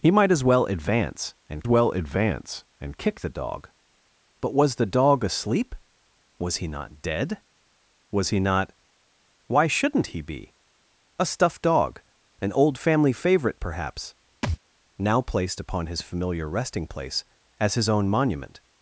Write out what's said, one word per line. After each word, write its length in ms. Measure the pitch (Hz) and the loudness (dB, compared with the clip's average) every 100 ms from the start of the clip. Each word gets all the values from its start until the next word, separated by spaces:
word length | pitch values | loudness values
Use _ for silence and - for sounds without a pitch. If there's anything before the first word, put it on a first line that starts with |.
He 100 | 156 | 6
might 200 | 202 196 | 6 6
as 120 | 165 | 4
well 220 | 127 127 | 4 4
advance 680 | - 92 76 113 78 - - _ _ | 2 -2 0 0 0 -6 -12 _ _
and 180 | 76 117 | -8 2
well 240 | 117 117 | 4 4
advance 760 | 92 76 90 107 71 - - _ _ | 0 -2 0 0 -2 -8 -16 _ _
and 200 | 69 - | -12 -4
kick 240 | 214 208 | -6 -4
the 80 | 80 | -8
dog. 400 | 71 62 50 - _ _ _ _ _ _ _ | -6 -8 -8 -14 _ _ _ _ _ _ _
But 140 | 113 | -2
was 200 | 135 147 | 2 2
the 100 | 123 | 2
dog 400 | 107 127 139 139 | 0 4 4 4
asleep? 500 | 101 - 104 151 254 - _ _ _ _ _ _ | 0 -4 -2 -2 -2 -10 _ _ _ _ _ _
Was 180 | 87 - | -6 -4
he 100 | 85 | -6
not 340 | 73 62 71 | -8 -10 -10
dead? 380 | 85 80 151 208 _ _ _ _ _ _ _ | -6 -4 -4 -8 _ _ _ _ _ _ _
Was 180 | 101 92 | -2 0
he 100 | 101 | 2
not 340 | 95 95 95 _ _ _ _ _ _ _ _ | 2 2 -2 _ _ _ _ _ _ _ _
why 200 | 123 160 | 2 2
shouldn't 400 | - 285 277 - | 0 0 0 -2
he 140 | 85 | -6
be 320 | 76 71 - _ _ _ _ _ _ - | -8 -12 -12 _ _ _ _ _ _ -4
a 80 | 170 | -4
stuffed 340 | - 170 - | 2 0 2
dog, 400 | 170 160 67 - _ _ _ _ | 2 2 0 -6 _ _ _ _
an 120 | 101 | -2
old 260 | 131 151 131 | 2 2 2
family 340 | 165 156 147 | 2 4 2
favorite, 460 | 123 180 185 123 - | 2 2 2 0 -4
perhaps, 560 | - 82 76 - - _ _ _ - - _ _ _ - | -8 -6 -8 -10 -16 _ _ _ -6 -6 _ _ _ -4
now 240 | 101 117 | 0 0
placed 400 | - 104 92 - | 0 -2 -2 -6
upon 240 | - 92 82 | -6 -4 -4
his 160 | 85 | -6
familiar 440 | - 90 90 85 78 | -6 -4 -2 -2 -4
resting 400 | 92 127 101 78 | -4 -4 -6 -8
place 360 | - 65 - - _ _ _ | -10 -8 -8 -10 _ _ _
as 180 | 104 123 | 0 0
his 120 | 107 | 2
own 220 | 104 98 | 2 2
monument? 500 | 107 135 73 58 - _ _ | 2 0 -2 -8 -18 _ _